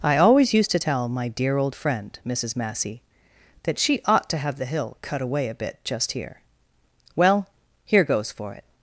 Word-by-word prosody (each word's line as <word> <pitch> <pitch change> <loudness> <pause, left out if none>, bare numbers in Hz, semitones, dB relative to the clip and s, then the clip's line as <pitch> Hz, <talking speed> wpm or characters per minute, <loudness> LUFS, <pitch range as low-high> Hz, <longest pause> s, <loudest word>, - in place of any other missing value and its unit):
I 145 -2 +3
always 245 - +7
used 220 -2 +3
to 175 - +3
tell 140 -7 -1
my 125 0 -4
dear 130 +4 -1
old 140 -1 -1
friend, 115 -9 -4
Missus 120 -1 -3
Massey, 110 -1 -4 0.6
that - - -2
she 285 -4 +3
ought 215 +1 +3
to 165 - -1
have 145 -2 -4
the 130 - -5
hill 150 +3 -5
cut 145 -2 -6
away 130 0 -2
a 110 - -8
bit - - -8
just - - -2
here. - - -9 0.8
Well, 195 +3 +4 0.4
here 200 -4 +5
goes 115 -6 -1
for 105 -2 -10
it - - -19
140 Hz, 195 wpm, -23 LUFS, 120-175 Hz, 0.8 s, always